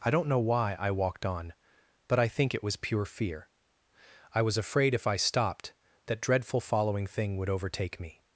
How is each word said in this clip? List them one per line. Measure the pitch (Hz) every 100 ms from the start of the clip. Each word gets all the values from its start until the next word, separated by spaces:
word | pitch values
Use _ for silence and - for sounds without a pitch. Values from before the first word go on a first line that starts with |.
I | 120
don't | 156 147
know | 131
why | 113 120 107 92
I | 101
walked | 98 92 - 98
on, | 87 82 - _ _ _ _ -
but | 120
I | 117
think | - 135
it | -
was | 104
pure | - - 110
fear. | 101 - 101 76 - _ _ _ _ _ - - -
I | 113
was | 113 107
afraid | 104 143 135
if | 120
I | -
stopped | 101 - 127 107 87 - _ _ _ -
that | 113
dreadful | - 127 120 123
following | - 110 107 101
thing | 98 - 104 95
would | 95
overtake | 95 92 - 92 -
me. | 85 - _